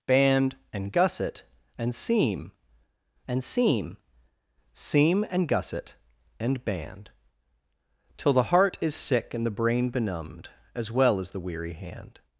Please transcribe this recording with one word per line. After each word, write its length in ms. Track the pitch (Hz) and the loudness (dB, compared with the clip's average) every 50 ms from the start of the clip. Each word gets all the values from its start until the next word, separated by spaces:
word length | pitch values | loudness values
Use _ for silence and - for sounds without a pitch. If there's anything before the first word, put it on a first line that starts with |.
| _ | _
Band, 500 | - 131 135 139 135 135 135 135 135 - - _ _ - | 2 4 4 4 4 4 4 2 0 -2 -6 _ _ -8
and 180 | 101 98 101 | -6 -6 -2
gusset, 520 | - 170 185 190 - - 98 85 - - - _ _ _ _ _ _ - | 2 2 2 2 0 -2 -4 -4 -4 -10 -20 _ _ _ _ _ _ -4
and 160 | 117 120 120 | -4 -2 -2
seam 580 | - - - 233 226 156 113 95 69 80 - _ _ _ _ _ _ _ _ _ _ _ _ _ _ _ - | -2 0 0 2 2 2 2 0 -2 -6 -12 _ _ _ _ _ _ _ _ _ _ _ _ _ _ _ -4
and 160 | 123 131 127 | -4 -4 -2
seam, 540 | - - 247 247 208 135 107 80 85 101 _ _ _ _ _ _ _ _ _ _ _ _ _ _ _ | -2 0 2 2 2 2 0 -2 -6 -10 _ _ _ _ _ _ _ _ _ _ _ _ _ _ _
Seam, 520 | _ - - - - 147 147 160 180 202 208 - | _ -8 -4 2 4 4 4 4 4 0 -2 0
and 200 | 185 180 180 139 | 0 -2 0 2
gusset, 460 | 120 95 - - - 76 - - - _ _ _ _ _ _ _ _ _ | 0 -2 0 -4 -6 -8 -8 -10 -20 _ _ _ _ _ _ _ _ _
and 240 | 110 123 135 127 | -2 -2 -2 -2
band, 480 | _ - 98 85 73 55 92 95 101 - _ _ _ _ _ _ _ _ _ _ _ _ _ _ _ _ _ _ _ _ _ | _ -4 -4 -4 -6 -8 -12 -16 -18 -20 _ _ _ _ _ _ _ _ _ _ _ _ _ _ _ _ _ _ _ _ _
Till 160 | - - 147 | -2 0 4
the 120 | 127 127 123 | 4 4 2
heart 340 | - 175 180 196 190 - - | 4 4 4 4 4 0 -2
is 140 | 170 156 - | -2 -2 -2
sick 400 | - - - 135 117 - - - | 0 0 2 2 0 0 -2 -4
and 100 | 117 117 | -2 -2
the 60 | 117 | -2
brain 380 | 104 113 117 117 120 123 123 127 | 0 2 2 2 2 2 0 0
benumbed, 600 | 120 131 113 101 90 82 78 78 - 78 - - - _ _ _ _ | 0 -2 -2 0 -2 -4 -6 -8 -12 -14 -16 -18 -20 _ _ _ _
As 160 | 123 113 101 | -6 -6 -2
well 280 | 113 127 135 123 107 95 | 2 4 4 4 4 2
as 120 | 92 - | -2 -4
the 100 | - 95 | -6 -6
weary 320 | 85 92 82 82 82 85 | -6 -4 -6 -4 -6 -6
hand. 480 | 82 80 87 87 - 90 95 107 _ - _ _ _ | -6 -8 -10 -12 -10 -12 -14 -16 _ -20 _ _ _